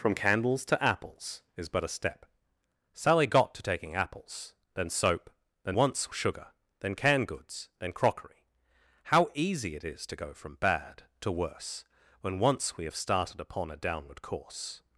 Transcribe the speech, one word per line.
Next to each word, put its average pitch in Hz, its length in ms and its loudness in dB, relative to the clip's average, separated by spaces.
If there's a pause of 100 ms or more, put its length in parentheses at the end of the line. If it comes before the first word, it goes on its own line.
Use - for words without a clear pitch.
From 104 140 4
candles 113 500 2
to - 180 2
apples - 600 -2 (120)
is 82 140 -10
but 90 140 0
a 82 40 -4
step: - 380 -6 (680)
Sally 156 360 4
got 123 260 4
to - 80 -14
taking 82 320 -4
apples; - 600 -6 (180)
then 90 160 -2
soap; 90 400 2 (340)
then 92 140 0
once 127 380 2
sugar; - 360 -4 (320)
then 98 160 -4
canned 135 320 2
goods; - 500 -12
then 90 160 -6
crockery. - 540 0 (680)
How 160 220 8
easy 147 400 -2
it 73 100 -10
is - 220 -8
to - 80 -8
go 76 180 -8
from 76 220 -14
bad - 480 0 (180)
to 104 100 -2
worse, - 540 -4 (380)
when 95 160 -2
once 127 360 2
we 82 100 -8
have 78 100 -8
started - 440 0
upon 82 300 -6
a 76 80 -10
downward 76 460 -6
course! - 580 -10 (180)